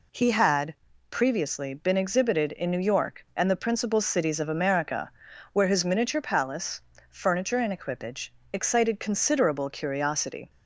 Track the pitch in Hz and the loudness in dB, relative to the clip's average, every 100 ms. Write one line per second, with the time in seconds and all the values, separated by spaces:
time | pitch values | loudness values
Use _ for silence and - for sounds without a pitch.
0 | _ - 240 214 185 143 151 - _ - | _ 0 2 4 4 4 0 -8 _ -20
1 | _ - 254 226 143 - 139 135 185 190 | _ 0 2 2 -2 -4 -6 -4 0 0
2 | 190 254 240 165 151 - 175 180 190 196 | 2 2 4 2 0 -2 -2 0 2 2
3 | - - - - 185 185 233 233 226 220 | 0 -6 -10 -2 0 0 0 -2 0 0
4 | 208 185 160 151 156 160 185 180 156 120 | 2 0 0 -2 -2 0 2 0 0 -6
5 | - _ - - - 202 190 190 175 190 | -6 _ -20 -20 -4 0 2 2 0 0
6 | 247 302 - 180 135 151 - - _ - | 0 -4 0 0 0 -4 -8 -10 _ -20
7 | _ - 196 175 190 247 226 185 - 123 | _ -2 0 0 0 -2 -2 -4 -8 -8
8 | 113 131 - _ - 190 - 240 226 208 | -8 -10 -14 _ -10 -6 0 2 2 0
9 | - 202 - 285 185 143 139 - 147 139 | -2 -2 0 2 2 2 -4 -4 -4 -2
10 | 147 151 - - - _ | -2 -2 -6 -10 -14 _